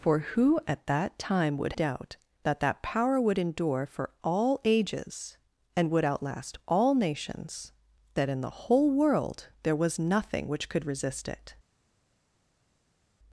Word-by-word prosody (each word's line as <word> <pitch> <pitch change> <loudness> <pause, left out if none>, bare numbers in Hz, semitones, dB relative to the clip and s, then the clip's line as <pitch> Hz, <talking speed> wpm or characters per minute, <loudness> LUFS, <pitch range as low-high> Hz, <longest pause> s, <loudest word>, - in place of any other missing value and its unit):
For 155 -2 +4
who 260 - +3
at - - -4
that 145 0 -1
time 160 -8 0
would - - -2
doubt 150 -7 -4 0.3
that 150 -1 0
that 140 -1 0
power 255 +4 +1
would 205 -4 +2
endure 160 -6 -1
for - - -7
all 220 +11 +2
ages 220 -3 0 0.4
and 165 -2 +2
would 165 -1 +4
outlast 140 -1 -4
all 220 +11 +4
nations, 180 - -3 0.4
that 140 - 0
in 130 -1 -3
the 195 +8 -10
whole 280 +5 +6
world 285 0 +1
there 155 -1 +2
was 165 +1 0
nothing 180 -2 -1
which 150 +1 -3
could 165 -2 -3
resist 135 -1 -4
it? - - -10
170 Hz, 145 wpm, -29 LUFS, 145-220 Hz, 0.4 s, whole